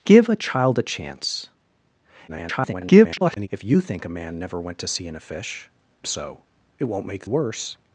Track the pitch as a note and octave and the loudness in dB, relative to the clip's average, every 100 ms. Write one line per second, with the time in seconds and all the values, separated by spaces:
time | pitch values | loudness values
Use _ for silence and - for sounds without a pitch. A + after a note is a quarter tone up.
0 | - A3 A#3 G#3 - C3 C3 B2 - - | 10 8 8 -2 -2 0 2 0 -4 -8
1 | D2 C2+ - - - _ _ _ _ _ | -10 -10 -10 -10 -14 _ _ _ _ _
2 | _ - - D#2+ E2+ - C3 F#2 F#2 F#3+ | _ -20 -16 -12 -8 -6 -6 -6 8 8
3 | A3 - F3 - G2+ G2+ G#2 F#3 F3+ F#2 | 8 4 -2 -2 -8 -8 0 0 0 -8
4 | F2 E2+ E2 E2 F2+ F2+ F2 F2 F#2 - | -8 -10 -8 -10 -8 -8 -8 -10 -8 -8
5 | F2 D#2 - D#2 - - - _ _ _ | -10 -12 -12 -12 -10 -14 -18 _ _ _
6 | - - D2 B1+ _ _ _ _ B2+ G2 | -10 -10 -10 -14 _ _ _ _ -6 -6
7 | G2 G2 - C#3 B2+ - - - _ | -8 -12 -4 -4 -4 -6 -14 -16 _